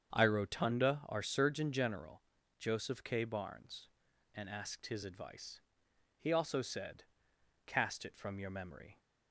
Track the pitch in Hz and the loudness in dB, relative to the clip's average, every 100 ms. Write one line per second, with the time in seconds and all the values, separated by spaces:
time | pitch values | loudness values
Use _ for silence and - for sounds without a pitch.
0 | _ - 113 107 101 - 117 120 131 143 | _ 6 8 8 0 0 2 6 4 4
1 | 139 107 - - 139 151 156 135 123 95 | -4 -4 -2 2 2 2 -2 0 0 -2
2 | 73 - _ _ _ _ 113 110 - 123 | -10 -18 _ _ _ _ 0 0 0 -6
3 | - 120 113 110 92 - - - - _ | -2 -2 0 -2 -4 -10 -14 -16 -16 _
4 | _ _ _ - 98 104 101 - - 110 | _ _ _ -10 -8 -6 -6 -10 -6 -6
5 | 101 85 - - - - _ _ _ _ | -6 -8 -12 -10 -14 -16 _ _ _ _
6 | _ _ 151 165 156 135 123 - 92 - | _ _ 2 2 2 -2 -2 -4 -6 -12
7 | - _ _ _ _ _ - 135 113 - | -20 _ _ _ _ _ 0 0 0 -4
8 | - - 104 98 98 95 90 76 90 - | -10 -8 -8 -6 -6 -6 -8 -12 -18 -20
9 | _ _ _ | _ _ _